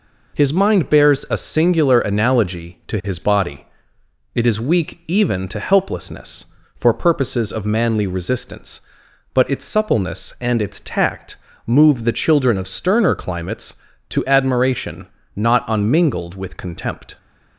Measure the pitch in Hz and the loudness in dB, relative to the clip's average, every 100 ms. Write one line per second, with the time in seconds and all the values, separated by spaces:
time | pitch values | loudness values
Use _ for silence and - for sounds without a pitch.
0 | _ _ _ - 143 160 202 208 139 151 | _ _ _ 0 0 2 2 2 4 4
1 | 147 139 - 110 - 156 170 165 139 123 | 4 2 -2 -4 0 0 2 2 4 2
2 | 104 104 117 127 95 90 85 - - 104 | 2 0 2 2 0 -4 -10 -16 -6 -4
3 | 104 87 104 104 85 71 - _ _ _ | -2 -2 0 2 0 -6 -20 _ _ _
4 | _ _ _ 120 117 104 123 175 160 - | _ _ _ 0 0 0 0 0 0 -10
5 | - 190 180 92 95 101 - 196 - 87 | -2 0 2 0 -4 -6 2 2 2 -6
6 | - - - - - - _ - 120 - | -6 -12 -12 -14 -16 -20 _ 0 0 2
7 | 175 165 131 120 107 - 101 107 117 110 | 0 2 -2 -2 -2 -2 -2 0 2 0
8 | 101 92 87 123 - - - - _ _ | 0 -2 -2 -2 -4 -12 -12 -12 _ _
9 | _ _ _ 127 - 139 - 214 214 120 | _ _ _ 0 2 0 0 -2 2 0
10 | 87 87 - - 123 120 104 - - - | 0 -4 -10 -6 -2 0 -2 -6 -8 -2
11 | 151 95 - - _ - - 127 156 127 | -2 -4 -14 -16 _ -14 0 6 6 4
12 | 117 110 - 151 131 98 92 - - 220 | -2 -2 2 2 2 0 -2 -4 0 2
13 | 175 101 - 85 85 110 - - _ _ | 2 0 -4 -6 -4 -6 -8 -12 _ _
14 | _ - - 135 131 127 131 127 - 80 | _ -4 2 2 2 2 0 0 -6 -10
15 | - _ _ - 113 120 - 107 104 156 | -16 _ _ -2 2 2 0 0 2 2
16 | 165 87 87 95 95 - 92 85 123 - | 2 -2 -6 -8 -10 -8 -8 -6 -8 -8
17 | - - _ _ _ | -14 -20 _ _ _